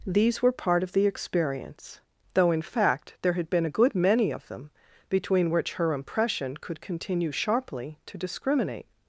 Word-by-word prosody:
These 215 +5 +2
were 250 0 +6
part 175 -7 +1
of 185 0 -6
the 195 +1 +4
experience 165 -9 -3 0.3
though 180 -2 +5
in 160 -1 +1
fact 160 - 0
there 180 -1 +2
had 170 -2 -3
been 170 -2 +2
a 165 - -1
good 225 - +3
many 200 +5 +4
of - - -7
them 145 +3 -12 0.4
between 185 -2 +2
which 170 0 0
her 165 -2 +1
impression 140 - -2
could 155 -1 -9
continue 175 -2 -3
sharply 155 - -2
to - - -11
discriminate. 230 +10 -2
180 Hz, 170 wpm, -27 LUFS, 160-205 Hz, 0.4 s, were